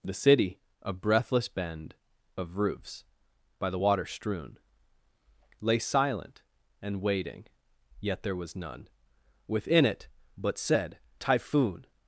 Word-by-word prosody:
The 95 - -5
city, 100 -6 +6 0.2
a 95 - -4
breathless 110 +6 +2
bend 80 -4 -7 0.4
Of 90 0 -7
roofs, 105 -1 -3 0.6
by 95 - -1
the 95 - -4
water 100 +1 +3
strewn, 90 - -6 1.1
Lay 115 +1 +3
silent 135 -2 0 0.4
and 100 -1 -4
waiting, 100 -2 -2 0.6
yet - - -3
there 95 - -3
was 85 -3 -8
none 80 -10 -10 0.6
Within 135 +9 +5
it 105 - -2 0.3
but - - -2
said - - +1 0.2
typhoon! 125 - +1
100 Hz, 120 wpm, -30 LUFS, 90-115 Hz, 1.1 s, city